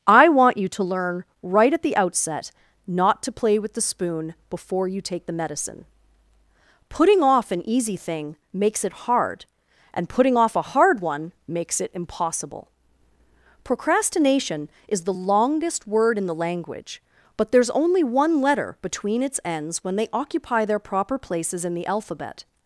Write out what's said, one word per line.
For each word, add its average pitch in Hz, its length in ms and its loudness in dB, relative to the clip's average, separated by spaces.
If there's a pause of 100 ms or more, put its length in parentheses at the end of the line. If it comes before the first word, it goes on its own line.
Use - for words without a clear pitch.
I 247 220 10
want 254 280 4
you 190 100 -2
to - 160 -4
learn 180 420 -4 (180)
right 214 300 4
at 330 100 -2
the 311 120 -2
outset 170 560 -2 (360)
not 180 360 2
to 254 80 -6
play 214 280 0
with 208 160 -8
the 233 60 -4
spoon 165 520 -4 (160)
before 185 380 -4
you 190 120 -6
take 180 280 -8
the 175 80 -8
medicine. 156 520 -8 (1000)
Putting 381 340 4
off 269 300 2
an 175 160 -4
easy 220 300 -2
thing 156 380 -8 (180)
makes 208 320 -2
it - 180 -8
hard, 190 400 0 (500)
and 175 160 -6
putting 254 280 2
off 226 180 2
a - 160 -2
hard 285 300 4
one 160 320 -4 (160)
makes 170 320 -4
it 185 140 -4
impossible. 165 760 -8 (960)
Procrastination 269 1040 0 (160)
is 190 160 -4
the 190 100 -2
longest 220 760 0
word 220 320 2
in 196 80 -2
the 165 80 -4
language, 165 680 -8 (360)
but 220 120 -2
there's 247 200 6
only 339 320 2
one 277 380 2
letter 240 420 0
between 208 400 -2
its 269 220 -4
ends 165 380 -6
when 190 140 -4
they 220 160 -2
occupy 240 540 -2
their 208 120 -2
proper 202 380 -4
places 170 480 -6
in 175 80 -2
the 170 140 -6
alphabet. 175 580 -6 (200)